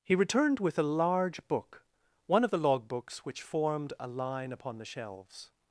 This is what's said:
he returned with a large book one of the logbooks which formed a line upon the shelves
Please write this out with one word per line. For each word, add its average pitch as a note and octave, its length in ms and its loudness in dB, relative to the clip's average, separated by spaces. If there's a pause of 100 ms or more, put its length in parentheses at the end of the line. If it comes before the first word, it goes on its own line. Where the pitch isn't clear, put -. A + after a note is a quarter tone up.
he F#3 120 4
returned B3 460 2
with F3+ 180 0
a D3+ 160 2
large F3+ 540 0
book - 360 -4 (420)
one A3 200 4
of G#3+ 80 -2
the F#3 80 0
logbooks B2+ 600 0
which - 220 -10
formed D3+ 580 -2
a B2+ 80 -8
line C3 460 -6
upon A#2 240 -10
the A2 80 -12
shelves G2 640 -12 (220)